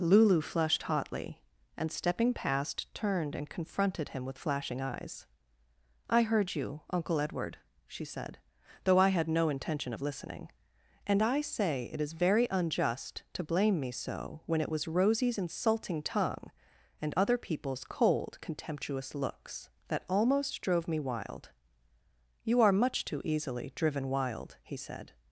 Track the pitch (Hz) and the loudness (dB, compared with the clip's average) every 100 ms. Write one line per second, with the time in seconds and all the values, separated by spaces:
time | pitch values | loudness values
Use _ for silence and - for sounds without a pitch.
0 | 170 208 220 170 - 170 160 - - 151 | 8 8 8 6 2 -2 0 -2 0 -2
1 | - - - 151 _ _ _ - 160 - | -2 -6 -8 -12 _ _ _ -4 -4 0
2 | 175 180 240 233 - 139 151 - - - | -2 2 0 0 -2 -2 -2 -8 -10 -4
3 | 208 190 147 - 147 - 165 - 196 180 | -2 0 -2 -4 -6 -6 -4 0 0 0
4 | 147 131 127 - 156 143 - 131 135 - | -6 -4 -6 -4 -2 -2 -2 -4 -4 -6
5 | - - - _ _ _ _ _ _ _ | -8 -12 -16 _ _ _ _ _ _ _
6 | - 240 220 220 190 - 113 147 - 180 | 0 2 4 2 2 -2 -4 -6 -4 -4
7 | - 160 151 151 92 - _ _ _ - | 0 0 0 -2 -6 -8 _ _ _ -10
8 | 156 - - - _ _ _ - - 185 | -8 -6 -8 -12 _ _ _ -2 4 6
9 | 190 190 160 160 165 139 - 147 - 104 | 6 4 2 2 2 0 -2 -4 -4 -4
10 | 147 - - - - _ _ _ _ _ | -4 -6 -10 -10 -12 _ _ _ _ _
11 | - 202 220 277 - - 190 135 123 143 | 0 2 2 0 -2 -2 0 0 -4 -4
12 | 151 160 180 214 240 190 170 160 139 123 | -4 2 4 4 4 2 0 2 0 0
13 | - - _ - 160 170 214 180 131 120 | -8 -12 _ -8 0 4 4 4 0 -4
14 | - 92 60 151 - 160 156 156 165 170 | -6 -4 -6 -8 -2 0 2 -2 0 4
15 | 196 226 247 226 175 - 226 220 - 160 | 4 4 0 0 -4 2 2 2 -2 -4
16 | - 208 160 - - _ _ _ _ _ | -2 0 0 -2 -10 _ _ _ _ _
17 | 151 - 208 240 - 151 139 131 - - | -2 2 2 0 0 -4 -2 -6 -8 2
18 | 220 135 - - - 156 - 147 - 135 | 4 4 -2 -10 -8 -8 -6 -8 -4 -6
19 | - 143 135 - - - - _ _ 160 | -6 -4 -4 -6 -14 -14 -14 _ _ -6
20 | - 190 240 277 277 - - 175 165 160 | 0 2 4 2 0 -4 0 0 0 -2
21 | 135 117 - - - _ _ _ _ _ | -2 -4 -6 -10 -14 _ _ _ _ _
22 | _ _ _ _ 220 240 214 190 254 - | _ _ _ _ 0 4 6 6 2 0
23 | - 151 165 156 143 123 131 - 160 139 | -4 -6 -2 -2 -2 -6 -8 0 0 0
24 | 131 135 127 110 - - - 135 - - | -2 -2 -2 -4 -10 -14 -10 -8 -8 -10
25 | - - _ | -12 -20 _